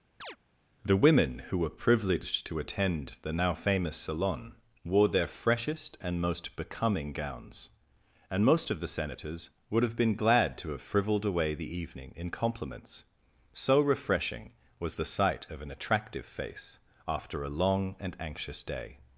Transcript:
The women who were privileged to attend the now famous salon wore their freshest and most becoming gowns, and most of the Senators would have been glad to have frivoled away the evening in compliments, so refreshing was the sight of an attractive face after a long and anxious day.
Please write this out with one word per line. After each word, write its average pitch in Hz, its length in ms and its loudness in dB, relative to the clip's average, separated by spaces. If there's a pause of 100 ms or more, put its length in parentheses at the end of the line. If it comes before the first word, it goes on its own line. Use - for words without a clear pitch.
(840)
The 98 140 4
women 95 520 6
who 92 100 0
were 80 100 2
privileged 104 760 0
to 78 120 -4
attend 80 600 -2
the 80 140 -4
now 87 180 2
famous 92 460 0
salon 80 560 -2 (320)
wore 98 240 6
their 87 180 2
freshest - 760 -2
and 87 200 -2
most 87 340 -2
becoming 80 580 -2
gowns, 69 580 -8 (600)
and 98 140 2
most 160 260 4
of 85 80 0
the 82 80 -2
Senators 78 640 -4 (200)
would 113 120 4
have 113 140 -2
been 113 180 2
glad 107 440 4
to 78 120 -6
have 69 100 -6
frivoled 101 440 2
away 85 300 2
the 80 220 -6
evening 69 380 -8
in 85 160 -6
compliments, 71 720 -4 (500)
so 139 280 4
refreshing 120 720 0 (260)
was 85 160 -2
the 78 100 -2
sight - 460 2
of 76 100 -10
an 71 120 -10
attractive - 520 -2
face - 540 -8 (300)
after 76 340 -4
a 69 60 -4
long 95 500 0
and 90 220 -6
anxious 78 420 -6
day. 62 360 -8 (180)